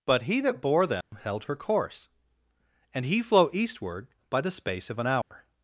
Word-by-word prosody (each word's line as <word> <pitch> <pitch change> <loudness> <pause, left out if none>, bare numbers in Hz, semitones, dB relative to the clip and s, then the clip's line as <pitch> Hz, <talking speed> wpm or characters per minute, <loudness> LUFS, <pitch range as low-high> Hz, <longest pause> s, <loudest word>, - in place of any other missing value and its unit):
But 125 -2 +4
he 235 - +1
that 260 -3 0
bore 155 +6 +4
them 110 - -5
held 105 0 -5
her 145 - -4
course, 215 +7 -2 0.8
and 130 -1 -3
he 195 - +2
flow 200 -7 +6
Eastward 115 - -4 0.2
by 130 0 +1
the 185 - -2
space 95 - -3
of 120 - -7
an 120 - 0
hour. 130 -3 -2
140 Hz, 190 wpm, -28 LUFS, 120-195 Hz, 0.8 s, flow